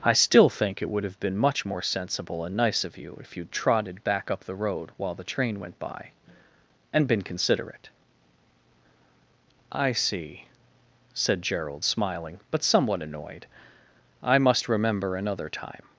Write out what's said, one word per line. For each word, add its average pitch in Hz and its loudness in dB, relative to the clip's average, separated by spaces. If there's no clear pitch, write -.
I 117 4
still 190 8
think - 0
it 90 -2
would 101 0
have 95 -6
been 95 0
much 131 0
more 92 -4
sensible 87 -4
and 90 -6
nice 113 2
of 87 -8
you - -12
if - -12
you'd 87 -8
trotted 104 0
back 98 0
up - -4
the 95 -8
road 95 -2
while 101 -4
the 92 -10
train 113 -2
went 98 -10
by, - -8
and 151 2
been 113 4
considerate." - -2
"I 135 0
see," 85 -4
said 90 0
Gerald, 78 -4
smiling, 87 -2
but 156 -2
somewhat 107 4
annoyed. 76 -10
"I 127 6
must 131 4
remember 104 2
another 95 -4
time." - -12